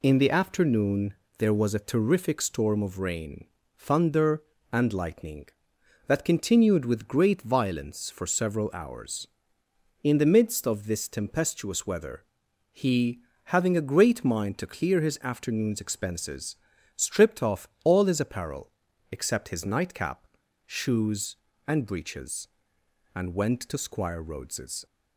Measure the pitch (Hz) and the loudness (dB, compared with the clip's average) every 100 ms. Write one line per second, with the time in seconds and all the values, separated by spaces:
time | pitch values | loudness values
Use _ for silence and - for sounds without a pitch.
0 | 139 135 135 156 190 - 165 113 101 101 | 6 6 4 2 0 0 2 4 2 0
1 | 101 - _ - 110 104 107 107 - 120 | -2 -6 _ -2 0 2 2 0 -2 -2
2 | 110 180 180 - - - 107 104 101 95 | 2 0 0 -4 -4 0 0 0 -2 -4
3 | 92 85 78 - - _ _ _ - 147 | -4 -4 -8 -14 -18 _ _ _ 0 2
4 | 170 156 156 151 _ _ _ 117 123 98 | 4 2 2 0 _ _ _ 0 0 0
5 | 85 - 78 76 - _ _ _ _ _ | -6 -8 -14 -14 -18 _ _ _ _ _
6 | - 143 - 165 - 233 220 180 120 117 | -2 0 2 0 4 6 6 4 2 -2
7 | - 135 196 190 110 127 101 78 71 - | 0 2 2 2 0 0 0 -4 -8 -12
8 | - - 90 - 113 107 107 90 71 60 | -12 -8 -4 -2 -2 -2 -4 -6 -10 -12
9 | 55 - - _ _ _ _ _ _ _ | -12 -12 -12 _ _ _ _ _ _ _
10 | 147 147 151 214 233 - 123 107 104 107 | 2 4 6 6 6 0 -2 -2 -2 -4
11 | - - 101 - 160 - 101 90 - 87 | -4 -6 -4 -2 -4 -4 -6 -6 -4 -6
12 | 69 60 _ _ _ _ _ - 131 123 | -8 -14 _ _ _ _ _ -4 0 2
13 | 120 120 _ _ - 180 180 175 139 147 | 2 -2 _ _ 0 2 2 0 2 6
14 | 240 233 131 110 101 98 - - 170 185 | 6 6 2 2 0 -4 -10 -4 0 2
15 | 156 139 127 123 - 110 107 104 - - | 0 -4 -8 -6 -4 -2 -2 -4 -8 -6
16 | 95 85 - 69 - - _ _ _ - | -6 -6 -8 -10 -12 -16 _ _ _ -6
17 | - - 214 - 117 98 - _ 160 185 | -2 4 4 4 -2 -2 -8 _ 4 4
18 | 196 165 - 98 82 67 - _ _ _ | 4 0 -4 -6 -8 -10 -14 _ _ _
19 | _ - - 110 - 87 98 120 180 - | _ -8 -2 -2 -2 -6 -2 -2 -4 -4
20 | 76 - _ _ _ _ _ - - 117 | -8 -8 _ _ _ _ _ -6 0 0
21 | 107 104 - - _ _ - 151 110 92 | 0 -2 -6 -12 _ _ -4 -2 -2 -6
22 | - 71 65 - - _ _ _ _ _ | -6 -12 -10 -12 -12 _ _ _ _ _
23 | _ 92 92 87 107 123 - 143 - - | _ -8 -6 -2 0 -2 -4 -8 -8 -6
24 | 87 85 80 73 64 - 65 - - _ | -6 -6 -8 -10 -10 -12 -10 -12 -14 _
25 | _ | _